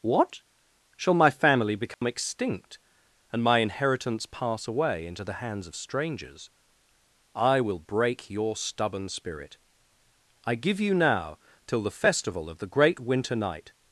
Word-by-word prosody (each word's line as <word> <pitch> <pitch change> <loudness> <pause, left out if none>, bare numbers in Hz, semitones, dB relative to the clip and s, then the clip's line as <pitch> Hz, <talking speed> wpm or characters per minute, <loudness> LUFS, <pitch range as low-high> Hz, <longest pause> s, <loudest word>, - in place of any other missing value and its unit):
What! - - +2 0.5
shall 185 - +2
my 160 -4 +8
family 125 -7 +4
become 120 +2 -6
extinct, 120 - -4 0.6
and 115 +1 0
my 120 0 +7
inheritance 125 +1 0
pass 115 -3 -5
away 115 - -1
into 90 +4 -10
the - - -8
hands 105 -6 -7
of - - -12
strangers? 140 0 -6 0.8
I 135 0 +4
will 100 -8 -2
break 115 +9 -1
your 110 +2 -3
stubborn 100 -3 -4
spirit. 90 - -9 0.9
I 115 - 0
give 190 - -1
you 205 -2 +2
now 145 - +2 0.3
till - - -1
the - - -3
festival 80 - +1
of 80 -1 -13
the 105 - -8
great 150 - +5
winter 125 0 -1
night. 100 -7 -5
120 Hz, 145 wpm, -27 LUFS, 105-135 Hz, 0.9 s, my